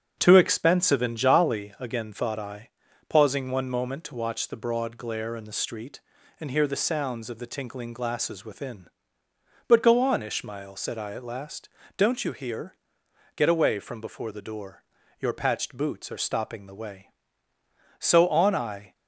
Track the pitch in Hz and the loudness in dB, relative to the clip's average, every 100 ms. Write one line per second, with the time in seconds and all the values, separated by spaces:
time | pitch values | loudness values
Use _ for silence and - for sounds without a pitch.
0 | _ _ - 185 180 - 165 180 - 131 | _ _ 8 10 8 2 4 4 2 2
1 | 120 117 127 156 165 107 101 - 127 123 | 0 2 6 6 4 0 -4 -10 -4 -4
2 | 110 101 120 107 104 104 117 _ _ _ | -4 -4 -2 -2 -6 -10 -16 _ _ _
3 | _ 156 147 135 131 131 131 127 123 143 | _ 6 6 2 -2 -2 -2 -2 -2 -6
4 | - 127 113 113 - 117 120 117 117 117 | -8 -4 -4 -4 -8 -6 -4 -2 -4 -6
5 | 120 110 113 117 107 - - 110 113 - | -6 -4 -4 -6 -8 -6 -6 -6 -10 -14
6 | _ _ _ _ 151 143 143 139 - 156 | _ _ _ _ -4 0 0 0 -2 -2
7 | 139 117 110 110 120 - 127 127 120 117 | -2 -6 -8 -10 -8 -8 -8 -8 -8 -4
8 | 120 117 - 98 107 - 135 107 87 _ | -4 -4 -6 -8 -12 -10 -10 -10 -18 _
9 | _ _ _ _ _ _ _ 233 233 240 | _ _ _ _ _ _ _ 6 8 4
10 | 262 185 107 - 113 101 98 98 - 110 | 2 0 -2 -6 -8 -10 -10 -8 -6 -6
11 | 104 107 123 123 151 - - _ - - | -6 -8 -8 -8 -10 -14 -16 _ -20 0
12 | 214 254 170 123 127 113 175 _ _ _ | 0 0 -6 -6 -6 -6 -8 _ _ _
13 | _ _ _ - 151 165 147 107 - 117 | _ _ _ 0 2 4 2 0 -6 -10
14 | 107 - 113 104 104 107 98 95 _ _ | -10 -8 -8 -8 -8 -8 -10 -16 _ _
15 | _ _ 123 117 135 117 - 123 151 101 | _ _ -4 0 0 -2 -4 -4 -4 -4
16 | - 110 - 120 110 110 98 98 110 95 | -10 -8 -4 -4 -4 -8 -12 -10 -10 -12
17 | - _ _ _ _ _ _ _ _ _ | -20 _ _ _ _ _ _ _ _ _
18 | - 170 175 160 196 175 117 101 101 _ | 4 4 6 4 2 2 -4 -8 -12 _